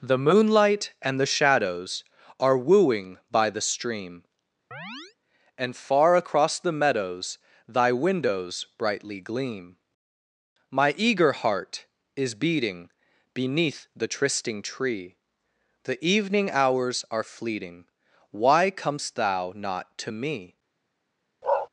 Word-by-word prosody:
The 130 +1 +2
moonlight 205 +7 +5
and 135 0 -2
the 135 - +2
shadows 125 -12 +2 0.4
Are 130 0 +4
wooing 115 - +3
by 110 -1 +3
the 105 +1 -7
stream, 100 -7 -4 1.3
And 125 -1 -4
far 155 +6 +4
across 155 -3 +2
the 175 - -1
meadows 110 - -1 0.3
Thy 125 0 +2
windows 120 - -1
brightly 105 -2 -5
gleam. 110 -6 -7 0.9
My 145 +2 +3
eager 215 -6 +4
heart - - -3 0.3
is 130 -4 -3
beating 105 - -2 0.4
Beneath 135 +4 -1
the 115 - -3
trysting 120 -6 -2
tree, 100 -8 -5 0.7
The 130 - -6
evening 200 +2 +2
hours 130 -2 +1
are 110 -1 -3
fleeting, 95 -6 -9 0.4
Why 135 - +4
com'st 145 -7 -5
thou 90 -1 -1
not 100 -3 -8
to 120 - -7
me? 115 - -7
130 Hz, 110 wpm, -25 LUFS, 100-150 Hz, 1.3 s, moonlight